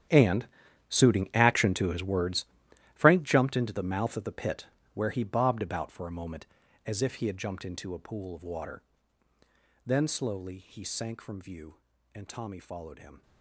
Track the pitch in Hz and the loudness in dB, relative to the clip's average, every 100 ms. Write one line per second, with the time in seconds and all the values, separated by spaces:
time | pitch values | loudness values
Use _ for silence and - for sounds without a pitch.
0 | _ 156 104 87 - - - _ _ - | _ 8 8 4 -2 -18 -20 _ _ 6
1 | 127 98 95 113 117 - 104 90 95 87 | 6 6 0 4 4 6 2 2 -2 -2
2 | 92 95 90 92 - _ _ - _ _ | -2 -2 0 -4 -8 _ _ -20 _ _
3 | 151 180 143 139 135 127 117 101 92 95 | 6 6 4 4 4 0 -2 -2 -2 -2
4 | 117 113 98 - 107 - - _ _ - | -2 -4 -8 -6 -6 -6 -12 _ _ -4
5 | 107 127 107 117 127 117 92 87 73 - | -4 -2 -2 2 2 0 -4 -6 -8 -10
6 | 87 85 85 80 - _ _ _ - 104 | -10 -8 -8 -10 -14 _ _ _ -8 -2
7 | 131 - 110 92 107 95 95 90 95 87 | -2 -2 -6 -4 -8 -8 -8 -10 -8 -10
8 | - 110 95 82 87 82 78 65 _ _ | -8 -10 -8 -12 -10 -8 -8 -12 _ _
9 | _ _ _ _ _ _ _ _ 120 131 | _ _ _ _ _ _ _ _ -2 0
10 | 151 - 123 98 92 92 - - 95 - | 0 -2 -4 -4 -8 -12 -16 -12 -10 -8
11 | 113 113 - 98 95 85 78 - _ _ | -8 -10 -12 -12 -12 -14 -14 -20 _ _
12 | _ 104 98 - 113 92 - 87 80 71 | _ -18 -12 -10 -10 -12 -12 -12 -12 -16
13 | 78 67 _ _ | -20 -20 _ _